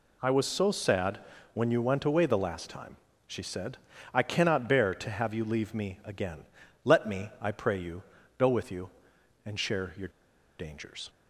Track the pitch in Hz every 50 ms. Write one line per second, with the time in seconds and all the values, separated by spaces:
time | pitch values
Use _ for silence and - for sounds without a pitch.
0 | _ _ _ _ - 127 135 135 131 - - - 180 208 196 - - - 107 92
1 | 90 98 101 - - - - - - - _ 110 117 117 120 120 117 123 135 139
2 | - 151 147 170 175 139 120 98 95 87 78 - - - - - - - - -
3 | _ _ _ _ _ _ - - 98 - - 98 92 120 131 - _ _ - -
4 | - - - 127 123 - - - 170 170 156 135 120 107 135 135 110 95 90 -
5 | - 117 101 95 117 110 107 113 113 107 113 113 110 98 - 110 104 98 92 -
6 | - - 101 - 104 90 80 71 - - _ - - - _ _ _ 120 156 165
7 | - 110 101 92 95 98 - - - 104 107 - - 120 101 95 87 85 85 90
8 | - - - - - _ _ - 131 127 123 110 - - 98 90 92 - - -
9 | _ _ _ _ _ _ _ _ _ 104 104 - - - 113 95 95 90 80 -
10 | 95 87 _ _ _ _ _ _ _ _ _ - 87 80 76 73 - - - -
11 | - - _ _ _